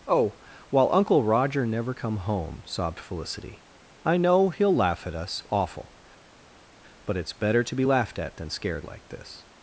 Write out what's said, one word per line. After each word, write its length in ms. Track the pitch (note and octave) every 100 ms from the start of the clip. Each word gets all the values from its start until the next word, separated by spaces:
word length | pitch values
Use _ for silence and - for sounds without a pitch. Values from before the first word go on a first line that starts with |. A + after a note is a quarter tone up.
| -
"Oh, 320 | E3+ G#2+ - - - -
while 200 | C3+ C3
Uncle 320 | F#3+ G3+ E3+
Roger 420 | G#2+ A#2 C#3 C#3
never 280 | A#2 A2 A#2
come 260 | B2 A#2 G#2+
home!" 440 | F2+ G2+ D#2+ - -
sobbed 340 | - E2+ E2
Felicity. 640 | - F2 D2 - - - - - - - D3+
"I 100 | F3+
know 340 | F3 F#3 F#3+
he'll 260 | - G3+ D3+
laugh 300 | F#2 F2 -
at 100 | D#2+
us 300 | F2 - -
awful, 440 | G#2 F2+ - - - - - - - - - - - - - -
but 120 | F#2
it's 160 | E2
better 300 | - G#2+ A#2
to 120 | A#2+ C3
be 100 |
laughed 340 | C3 C3 A2+ -
at 200 | D#2 -
than 120 | E2
scared 360 | - G2 D#2
like 260 | - - -
this." 340 | - - - - -